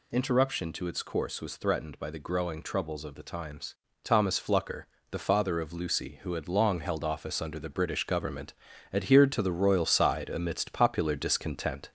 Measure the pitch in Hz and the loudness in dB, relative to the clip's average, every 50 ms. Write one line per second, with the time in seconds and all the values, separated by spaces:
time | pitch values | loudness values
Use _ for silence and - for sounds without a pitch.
0 | _ _ - 123 131 - 127 127 135 139 - - 90 85 80 - 90 87 82 - | _ _ -2 -2 0 4 4 4 4 4 0 -4 -4 -4 -4 -4 -4 -4 -4 -6
1 | - - - 95 67 64 - - - 76 - - - 101 90 65 65 78 - _ | -8 -2 -2 -2 -2 -2 -4 -8 -8 -8 -10 -2 0 0 0 0 -2 -8 -10 _
2 | 76 73 76 78 73 - 87 90 90 87 80 78 78 - - 98 85 76 78 73 | -8 -8 -8 -8 -6 -2 -2 0 0 -2 -4 -6 -8 -2 -2 -2 -2 -2 -6 -6
3 | 76 76 71 76 - - - 85 82 76 73 76 - - - _ _ _ _ _ | -8 -10 -10 -12 -12 -8 -8 -6 -6 -8 -10 -10 -12 -14 -14 _ _ _ _ _
4 | _ - 117 107 104 95 - - - - 101 95 - - - - - _ _ _ | _ 4 4 4 4 4 0 -2 0 2 2 2 2 0 -10 -10 -10 _ _ _
5 | _ _ - 92 - - 98 104 101 95 85 82 80 78 85 85 87 85 - - | _ _ -8 -4 2 2 2 4 4 0 0 -2 -2 -4 -4 -6 -4 -2 -2 -4
6 | 67 67 71 - - 90 87 82 78 85 90 101 113 107 92 85 78 90 82 80 | -4 -6 -12 -8 -6 -4 -4 -4 -4 -2 0 2 2 2 2 0 -2 -2 -2 -2
7 | 80 78 78 - - 92 - - 85 80 76 80 73 78 73 - 90 80 78 - | -2 -2 -4 -4 -6 -8 -6 -4 -4 -4 -6 -6 -8 -6 -2 -2 -2 0 -2 -4
8 | - - 92 87 85 78 71 - 69 - - _ - - - - - - - 101 | -2 -2 -2 -2 -2 -4 -6 -6 -10 -12 -16 _ -20 -20 -20 -20 -16 -4 -4 -4
9 | 95 - 131 139 143 139 139 - 95 92 87 85 98 98 98 90 82 - - - | 4 8 8 8 8 8 4 0 0 0 2 4 4 4 4 4 4 2 4 4
10 | 85 73 71 76 - - - 82 87 85 80 - - - - - 123 117 - - | 4 4 2 0 -4 -4 -4 -2 -2 -2 -2 -4 -6 -8 2 2 2 4 4 0
11 | 82 78 76 69 82 78 - - - 82 73 - - 76 69 71 - - | 0 0 0 -2 0 -2 -2 -2 -2 -4 -6 -2 -4 -4 -4 -4 -10 -14